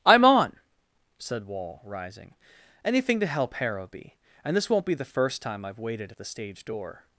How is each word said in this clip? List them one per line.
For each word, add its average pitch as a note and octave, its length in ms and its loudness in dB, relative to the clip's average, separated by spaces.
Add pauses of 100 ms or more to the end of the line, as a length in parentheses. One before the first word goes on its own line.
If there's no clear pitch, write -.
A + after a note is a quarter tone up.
"I'm A#3+ 200 10
on," B3 280 6 (640)
said A2+ 260 -8
Wall, F#2+ 400 -12
rising. G2 480 -14 (500)
"Anything B3 360 2
to G#3 80 0
help C#3+ 280 -2
Harrowby. G2+ 600 -8 (280)
And D#3+ 140 -2
this G3+ 120 -2
won't G3+ 160 2
be F3+ 100 0
the - 100 -8
first C3 360 -2
time G#2 220 -8
I've G2 140 -10
waited A2 340 -8
at - 80 -20
the G2+ 60 -14
stage G2+ 400 -12
door." F2+ 400 -10 (140)